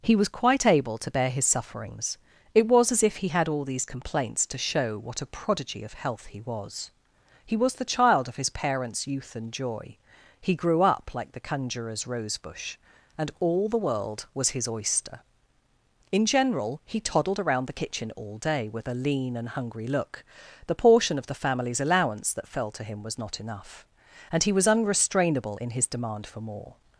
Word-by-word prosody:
He 230 Hz, -, +6 dB
was 205 Hz, -1 st, +3 dB
quite 255 Hz, +1 st, +3 dB
able 135 Hz, -, +5 dB
to -, -, -7 dB
bear 130 Hz, -1 st, +1 dB
his 130 Hz, +1 st, +1 dB
sufferings, -, -, 0 dB, 0.4 s
it 220 Hz, 0 st, +7 dB
was 240 Hz, 0 st, +7 dB
as 235 Hz, -2 st, +5 dB
if 215 Hz, -2 st, +3 dB
he 190 Hz, -, -3 dB
had 170 Hz, -2 st, +2 dB
all 150 Hz, -2 st, -2 dB
these 130 Hz, -1 st, -3 dB
complaints 130 Hz, -1 st, -1 dB
to 135 Hz, -, -8 dB
show 120 Hz, -5 st, 0 dB
what -, -, -8 dB
a -, -, -6 dB
prodigy -, -, -4 dB
of -, -, -13 dB
health -, -, -6 dB
he 100 Hz, -, -15 dB
was. 110 Hz, -3 st, -8 dB, 0.6 s
He 225 Hz, -, -1 dB
was 255 Hz, +3 st, +2 dB
the 255 Hz, -, -5 dB
child 240 Hz, -, +5 dB
of 125 Hz, -, -12 dB
his 135 Hz, +1 st, +1 dB
parents' 130 Hz, -6 st, -3 dB
youth 135 Hz, -2 st, -7 dB
and 115 Hz, 0 st, -9 dB
joy; 120 Hz, -4 st, -7 dB, 0.4 s
he 185 Hz, -, 0 dB
grew 170 Hz, 0 st, +2 dB
up 195 Hz, 0 st, +4 dB
like -, -, -8 dB
the -, -, -11 dB
conjurer's 120 Hz, -5 st, -5 dB
rosebush, 110 Hz, -4 st, -6 dB, 0.4 s
and 155 Hz, -1 st, -3 dB
all 180 Hz, +4 st, +2 dB
the 230 Hz, 0 st, 0 dB
world 105 Hz, -, -3 dB
was 135 Hz, -2 st, +3 dB
his 120 Hz, -3 st, -2 dB
oyster. 110 Hz, -2 st, -1 dB, 0.9 s
In 200 Hz, +3 st, +4 dB
general, 250 Hz, -, +2 dB
he 220 Hz, -1 st, -4 dB
toddled 190 Hz, +3 st, +1 dB
around 130 Hz, -10 st, +1 dB
the 140 Hz, -1 st, -11 dB
kitchen 115 Hz, -2 st, -5 dB
all 105 Hz, 0 st, -12 dB
day 145 Hz, -2 st, -1 dB
with 115 Hz, +2 st, -9 dB
a 125 Hz, -, -3 dB
lean 130 Hz, -1 st, -2 dB
and 115 Hz, 0 st, -6 dB
hungry 115 Hz, -1 st, -7 dB
look, 145 Hz, +1 st, -4 dB, 0.4 s
the -, -, -2 dB
portion 230 Hz, -, +7 dB
of 130 Hz, -, -6 dB
the 140 Hz, -, -6 dB
family's 125 Hz, -2 st, -1 dB
allowance 155 Hz, -7 st, +2 dB
that -, -, -9 dB
fell 105 Hz, -, -4 dB
to 110 Hz, -, -11 dB
him 105 Hz, -1 st, -10 dB
was 110 Hz, +2 st, -7 dB
not 110 Hz, -5 st, -7 dB
enough, 105 Hz, -2 st, -12 dB, 0.5 s
and 165 Hz, 0 st, +4 dB
he 210 Hz, -, +2 dB
was 195 Hz, +2 st, +5 dB
unrestrainable 185 Hz, -, +3 dB
in 120 Hz, -, -5 dB
his 125 Hz, +1 st, +2 dB
demand 110 Hz, -4 st, -7 dB
for 110 Hz, -, -13 dB
more. 105 Hz, -2 st, -12 dB
135 Hz, 195 wpm, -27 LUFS, 115-185 Hz, 0.9 s, it